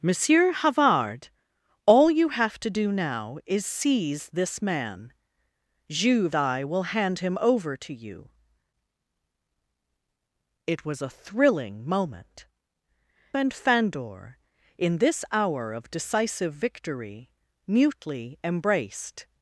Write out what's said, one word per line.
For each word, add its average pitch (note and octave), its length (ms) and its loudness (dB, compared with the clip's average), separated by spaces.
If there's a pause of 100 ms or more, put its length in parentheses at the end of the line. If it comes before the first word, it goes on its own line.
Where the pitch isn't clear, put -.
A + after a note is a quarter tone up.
Monsieur D#4+ 480 4
Havard, F#3 760 2 (560)
all B3+ 240 10
you D#4+ 200 2
have A#3 320 -2
to A3+ 100 -4
do G#3 200 0
now C3+ 540 -4
is G3 220 -2
seize F3+ 680 0
this F3 260 -2
man: A#2+ 540 -4 (800)
Juve F#3 440 2
I C3+ 300 0
will F3 320 -4
hand F#3+ 220 0
him F3+ 200 -2
over F#3+ 380 2
to - 160 -14
you!" G#2+ 380 -14 (2250)
It D#3+ 220 -4
was D3 160 -6
a C3+ 120 -10
thrilling C#3+ 720 0
moment! D#3+ 600 -6 (880)
And C4+ 180 0
Fandor, B2+ 840 -2 (400)
in E3+ 220 0
this C#4+ 320 0
hour D3 420 -2
of A2+ 160 -12
decisive F#3+ 640 -4
victory, B2+ 760 -8 (340)
mutely D#3 760 -2
embraced. E3+ 840 -2 (140)